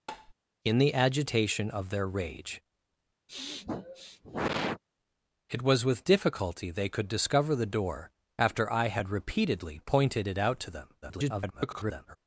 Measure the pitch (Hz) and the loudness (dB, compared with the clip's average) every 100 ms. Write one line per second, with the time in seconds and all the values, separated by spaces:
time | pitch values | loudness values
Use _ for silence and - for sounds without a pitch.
0 | - - - _ _ _ 110 117 143 135 | -14 -16 -18 _ _ _ 2 6 6 6
1 | 131 135 143 113 104 - 107 107 95 101 | 4 2 2 2 2 0 -2 -4 -4 -2
2 | 95 95 82 - - - _ _ _ _ | 0 -2 -4 -8 -12 -14 _ _ _ _
3 | _ _ _ - 285 294 - - 508 523 | _ _ _ -12 -10 -10 -8 -8 -8 -18
4 | - - - - - - - - _ _ | -20 -20 -12 -4 -2 0 -2 -6 _ _
5 | _ _ _ _ _ 120 127 131 127 123 | _ _ _ _ _ -2 2 4 4 0
6 | - 196 - - 92 - 90 92 98 - | 4 4 4 0 -4 -4 -6 -2 -2 -2
7 | 101 107 - 143 151 139 107 107 92 71 | -2 -2 2 2 4 0 0 0 -2 -4
8 | - _ _ - 113 - 110 113 117 107 | -12 _ _ 2 2 2 0 2 0 0
9 | 95 101 - - 208 95 85 80 - 139 | -2 -4 -2 0 0 0 -4 -12 2 4
10 | 135 117 101 95 107 131 - - - _ | 4 2 -2 0 0 0 -8 -10 -14 _
11 | - - 139 107 95 - 139 - 107 73 | -12 -4 -2 -2 -6 -6 -6 -4 -6 -6
12 | - - | -14 -20